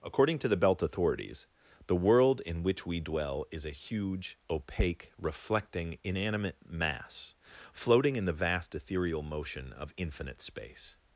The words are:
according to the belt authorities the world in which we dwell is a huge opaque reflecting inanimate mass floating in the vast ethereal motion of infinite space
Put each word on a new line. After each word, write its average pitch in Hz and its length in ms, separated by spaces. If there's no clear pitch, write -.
according 139 360
to - 80
the 104 100
belt 95 240
authorities 69 640
the 92 100
world 123 460
in 82 220
which 92 240
we 87 120
dwell 76 520
is 76 140
a 78 60
huge 95 680
opaque - 720
reflecting 85 840
inanimate 101 540
mass - 680
floating 131 440
in 104 100
the 87 80
vast 85 400
ethereal 85 480
motion 73 500
of 71 260
infinite 71 440
space - 560